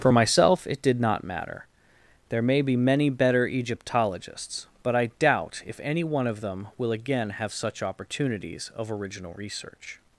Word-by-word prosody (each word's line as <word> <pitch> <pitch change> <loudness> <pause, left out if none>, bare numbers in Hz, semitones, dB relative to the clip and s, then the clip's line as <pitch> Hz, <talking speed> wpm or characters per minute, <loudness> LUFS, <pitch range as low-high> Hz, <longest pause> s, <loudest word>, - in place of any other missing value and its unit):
For 130 - +7
myself 130 +9 +6
it 140 -1 -4
did 130 -3 +3
not 110 -3 +1
matter; - - -8 0.6
there 115 - 0
may 130 +5 +4
be 135 -2 +1
many 135 +4 +4
better 125 -1 +4
Egyptologists, 120 -5 -3 0.2
but 125 -1 +1
I 120 -2 +2
doubt - - +3
if - - -11
any 160 +4 -1
one 145 -5 0
of 110 -2 -4
them 100 -1 -7
will 120 -2 -1
again 115 0 -2
have 100 - -5
such - - -5
opportunities 125 -10 -5
of 115 -1 -6
original 95 -4 -9
research. 100 0 -10
120 Hz, 165 wpm, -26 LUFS, 110-130 Hz, 0.6 s, For